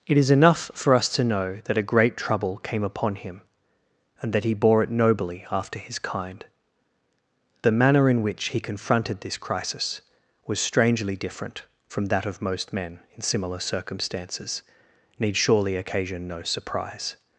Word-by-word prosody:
It 150 - +4
is 140 -1 +6
enough 155 +4 +7
for 135 -3 +4
us 125 - +3
to 130 - +1
know 95 -4 -1
that 110 - -1
a 110 - +3
great 115 +2 +4
trouble 100 -3 -2
came 110 -1 -4
upon 100 +1 -2
him, 95 -1 -12 0.8
and 110 - -4
that 105 -1 +2
he 115 -1 +1
bore 110 +1 +5
it - - -1
nobly 115 -6 +1
after - - -4
his - - -8
kind. 95 -1 -7 1.2
The - - +5
manner 135 +3 +6
in 120 -3 +3
which 105 -3 -2
he 115 - -3
confronted 110 0 -1
this - - -5
crisis - - -4 0.5
was - - -2
strangely 115 -5 +2
different - - -9 0.2
from 100 - -4
that 100 +1 0
of 100 - -7
most 95 -2 -4
men 90 -3 -6
in - - -19
similar 90 -1 -2
circumstances 90 0 -5 0.6
need 105 -2 -1
surely 100 -3 +3
occasion 95 -2 -4
no 85 -1 -9
surprise. - - -4
105 Hz, 160 wpm, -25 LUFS, 95-115 Hz, 1.2 s, enough